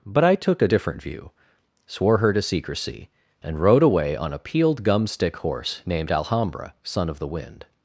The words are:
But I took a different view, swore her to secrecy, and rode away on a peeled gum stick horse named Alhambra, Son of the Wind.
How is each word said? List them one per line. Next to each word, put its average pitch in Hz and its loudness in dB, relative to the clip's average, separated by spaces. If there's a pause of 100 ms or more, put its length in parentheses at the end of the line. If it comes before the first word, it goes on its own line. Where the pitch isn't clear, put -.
But 107 2
I 180 6
took 190 0
a 107 6
different 98 0
view, - -12 (560)
swore 107 2
her 107 4
to 104 2
secrecy, 71 -6 (320)
and 80 -6
rode 110 6
away 80 2
on 71 -6
a - -10
peeled 160 0
gum 104 2
stick 92 -2
horse 67 -6
named 80 -2
Alhambra, 87 -2
Son 85 -4
of 73 -8
the 73 -6
Wind. 73 -10 (180)